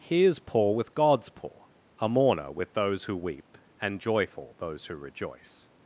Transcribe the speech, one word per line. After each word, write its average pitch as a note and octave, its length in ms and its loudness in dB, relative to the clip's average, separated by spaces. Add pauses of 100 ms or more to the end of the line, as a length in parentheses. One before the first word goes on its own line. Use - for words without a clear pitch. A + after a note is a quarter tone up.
He F3 220 2
is F3+ 140 4
poor G#2 360 2
with A#2 200 -4
God's D3 340 4
poor; - 380 -16 (320)
a A2 100 0
mourner A2+ 420 2
with F2 220 -6
those G2+ 320 -2
who G#2 100 -4
weep, E2+ 420 -8 (220)
and G2 220 -6
joyful G#2 560 -2
those D#2 300 -10
who F2 80 -10
rejoice. C#2+ 760 -14 (160)